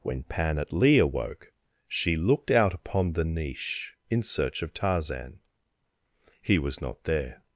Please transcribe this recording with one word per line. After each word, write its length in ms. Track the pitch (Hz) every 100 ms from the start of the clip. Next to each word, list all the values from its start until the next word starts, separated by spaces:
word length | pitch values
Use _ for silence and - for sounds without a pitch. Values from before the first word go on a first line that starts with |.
When 220 | - 65
Pan 340 | - - 80 76
at 160 | 73
lee 240 | 82 135 147
awoke 540 | 76 67 55 - - _ _ _ _
she 280 | - 87
looked 340 | 80 90 147 -
out 240 | 120 101
upon 400 | 85 - 98 92
the 120 | 82
niche 680 | 82 82 73 64 - - - _ _
in 140 | 113
search 380 | 113 - 65 -
of 120 | 82
Tarzan. 640 | - 98 90 76 65 62 - _ _ _ _ _ _ _ _ _ _
He 160 | - 92
was 240 | 71 -
not 220 | 65 -
there. 380 | - 78 65 - _